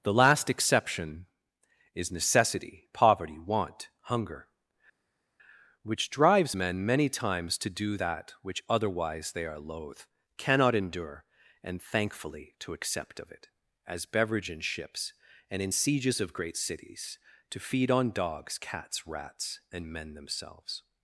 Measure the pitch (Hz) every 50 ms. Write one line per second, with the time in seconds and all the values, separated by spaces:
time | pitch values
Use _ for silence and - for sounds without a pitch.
0 | _ 104 101 120 127 135 147 - - - 131 - - - 139 - - - - -
1 | 85 78 76 85 90 _ _ _ _ _ _ _ _ _ _ _ _ _ _ 90
2 | 87 - 90 82 - - - 127 113 - - - - - - 87 _ _ - -
3 | 120 110 104 - 85 78 78 80 82 95 107 107 90 76 - - - - _ _
4 | _ - 120 117 107 85 76 69 - _ _ _ _ _ _ _ _ - _ _
5 | _ _ _ _ _ _ _ _ - - - - - _ _ _ _ 104 110 -
6 | - - - 135 151 175 202 202 170 127 - 95 92 90 90 92 95 110 123 143
7 | 151 135 - - 123 104 92 87 85 82 - - - 107 87 - 107 104 104 95
8 | 92 85 82 78 - - - _ - 95 92 - _ - 113 113 110 101 90 87
9 | 82 78 80 80 78 - - 87 85 80 78 76 73 78 80 80 78 71 - -
10 | - _ _ _ _ _ _ - - 143 135 135 135 123 117 107 95 87 85 90
11 | 85 76 71 73 _ _ _ _ _ - _ _ - 95 92 87 - - - 113
12 | 104 104 - - - 80 76 76 73 - _ _ - - 82 - - - - -
13 | 69 _ - - - - - _ - _ _ _ _ _ _ _ _ - 87 87
14 | - _ - 110 113 107 110 107 92 - 82 80 80 - - - 73 - - -
15 | - - - _ _ - - - _ _ - 95 98 98 185 - - 143 147 139
16 | 123 131 120 117 104 85 - - 85 85 - - - - 85 - - - - -
17 | - - - _ _ - - _ _ _ - - - - - 131 127 123 127 127
18 | 127 117 95 101 90 85 78 76 - - - - - - - 85 - - - -
19 | - 85 78 76 71 71 _ - - - - - _ _ - 87 85 80 82 82
20 | 78 80 76 73 73 - - - - - - - _ - - - _ _ _ _